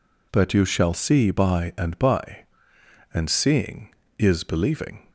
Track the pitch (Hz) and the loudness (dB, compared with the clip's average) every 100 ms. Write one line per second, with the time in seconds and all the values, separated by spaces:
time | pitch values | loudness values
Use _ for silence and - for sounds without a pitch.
0 | _ _ _ 104 92 101 92 - 87 85 | _ _ _ 0 2 2 2 2 0 0
1 | - 147 107 90 95 87 85 - 87 85 | 0 2 2 2 2 0 -2 -4 -6 0
2 | 135 110 - - _ _ _ _ _ _ | 0 0 -4 -20 _ _ _ _ _ _
3 | _ - 80 - 139 147 90 - - _ | _ -6 -2 -2 0 0 -2 -12 -20 _
4 | _ - 104 85 - 80 110 156 - 107 | _ 0 2 2 -2 -2 -2 -4 -8 -14
5 | _ | _